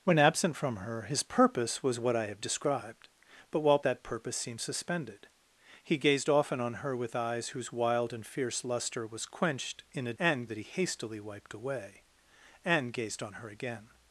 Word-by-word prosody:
'When 180 -5 +6
absent 155 +2 +7
from 130 -5 -2
her, 115 +4 -7
his 145 0 +1
purpose 125 - +4
was 125 -3 +1
what 120 0 +2
I 115 -1 +1
have 105 0 -10
described; - - -2 0.4
but 165 - +1
while 145 -2 +7
that 125 - 0
purpose 120 0 -5
seemed 115 -3 -4
suspended; 175 -4 -4 0.5
he 170 - +1
gazed 140 0 +4
often 145 -2 +4
on 120 -1 -2
her 140 -3 -3
with 120 -1 -5
eyes 115 -1 -1
whose 125 -3 -7
wild 120 0 +1
and 115 -3 -9
fierce 120 -3 -2
lustre 120 -1 -2
was 110 0 -6
quenched 160 -9 -2
in 140 -4 -4
a 120 - -3
and 145 -8 +3
that 110 -1 -8
he 105 - -9
hastily 120 - -3
wiped 105 0 -13
away, 110 -4 -7 0.6
and 150 -8 +3
gazed 110 -4 -4
on 105 - -8
her 115 - -11
again. 110 +1 -9
120 Hz, 185 wpm, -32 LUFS, 115-145 Hz, 0.6 s, absent